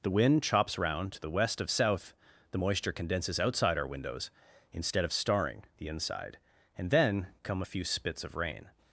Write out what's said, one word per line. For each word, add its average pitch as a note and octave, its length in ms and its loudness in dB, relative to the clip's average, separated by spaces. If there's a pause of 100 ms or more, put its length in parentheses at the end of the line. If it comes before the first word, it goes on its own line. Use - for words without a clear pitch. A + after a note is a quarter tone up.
The G2+ 80 2
wind B2+ 300 6
chops - 360 2
round F2 360 0
to - 60 -16
the D#2+ 100 -6
west G2+ 320 0
of F2 80 -2
south; G#2 440 0 (380)
the G2 60 -4
moisture F#2+ 360 0
condenses F2 460 -2
outside F2+ 400 2
our C#2 80 -2
windows, C2+ 440 -8 (420)
instead E2+ 320 0
of E2 80 -2
starring E2 520 0 (140)
the E2 100 -8
inside; G1+ 500 -6 (400)
and F2+ 120 -4
then G2+ 380 4 (140)
come F#2+ 200 -2
a F2+ 40 -2
few F#2 200 -4
spits - 380 -4
of D#2 120 -10
rain. D#2 340 -6 (240)